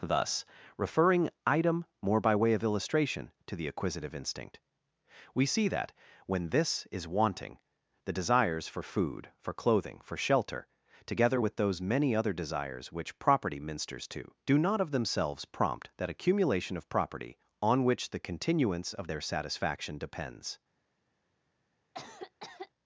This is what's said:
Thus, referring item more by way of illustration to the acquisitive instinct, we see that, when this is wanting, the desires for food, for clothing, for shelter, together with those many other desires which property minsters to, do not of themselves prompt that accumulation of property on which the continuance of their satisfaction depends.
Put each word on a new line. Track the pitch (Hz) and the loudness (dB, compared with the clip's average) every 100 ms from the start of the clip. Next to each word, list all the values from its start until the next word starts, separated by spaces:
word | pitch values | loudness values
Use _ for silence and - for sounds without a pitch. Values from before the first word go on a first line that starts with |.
Thus, | 80 76 - - - - - - | 2 0 2 -4 -8 -20 -20 -6
referring | 98 - 175 180 165 _ | 0 4 4 4 0 _
item | - 151 165 165 170 _ | 0 2 2 0 -4 _
more | 98 110 | 2 4
by | 107 | 4
way | 107 113 | 4 4
of | 107 | 4
illustration | 110 104 - 156 147 85 60 _ | 2 0 0 0 0 -4 -8 _
to | - | -10
the | 87 76 | -6 -4
acquisitive | - 92 82 73 | -2 -2 -2 -6
instinct, | 73 65 - 53 - _ _ _ _ _ - - | -6 -8 -8 -12 -18 _ _ _ _ _ -20 -6
we | - | 0
see | 135 - 208 | 0 2 0
that, | 76 52 _ - - | 0 -4 _ -20 -18
when | - 92 82 | -2 -2 2
this | 131 165 - - | 2 2 -4 -6
is | 95 80 | -8 -4
wanting, | 92 110 90 50 - _ _ _ _ | 2 2 2 -10 -14 _ _ _ _
the | - | -6
desires | 90 87 123 101 80 - | -4 4 4 4 0 -4
for | 90 | -8
food, | - 110 80 55 - _ | -4 0 0 -2 -14 _
for | - | -10
clothing, | - 123 110 69 50 | -2 2 2 0 -14
for | - 85 | -12 -6
shelter, | - 135 - 64 - _ _ - | 2 2 2 -8 -10 _ _ -20
together | - 95 117 123 | -6 2 4 4
with | 107 - | 0 2
those | 101 87 | 0 0
many | 92 127 147 | 0 2 2
other | 110 107 | 2 0
desires | 87 76 76 71 64 67 | -2 -4 -4 -4 -8 -8
which | 82 - - | -8 -8 -2
property | - 139 87 71 | 2 2 2 -6
minsters | 76 76 - 62 - | -6 -6 -8 -10 -10
to, | 78 - _ | -12 -12 _
do | - 147 | 2 4
not | 175 214 | 4 0
of | 170 | 0
themselves | 139 113 - 78 71 | 0 0 0 -2 -4
prompt | - - 92 60 - - | -12 0 0 0 -10 -6
that | 87 | -6
accumulation | - - 202 170 95 - 87 | 0 2 2 2 2 0 -6
of | - | -2
property | 110 82 71 58 - _ _ | 0 0 -6 -12 -14 _ _
on | 107 127 | 2 4
which | 123 123 - | 4 2 -2
the | 92 | -8
continuance | - 85 - 170 117 87 - | -6 -4 0 2 2 0 -6
of | - 82 | -8 -6
their | 78 | -6
satisfaction | - 80 73 - 87 73 - 76 | -2 -4 -4 -2 -2 -2 -8 -8
depends. | 76 - 71 55 - - _ _ _ _ _ _ _ _ _ _ _ _ _ - - - 370 _ 440 - 381 _ | -8 -8 -8 -10 -14 -14 _ _ _ _ _ _ _ _ _ _ _ _ _ -16 -16 -16 -18 _ -18 -14 -16 _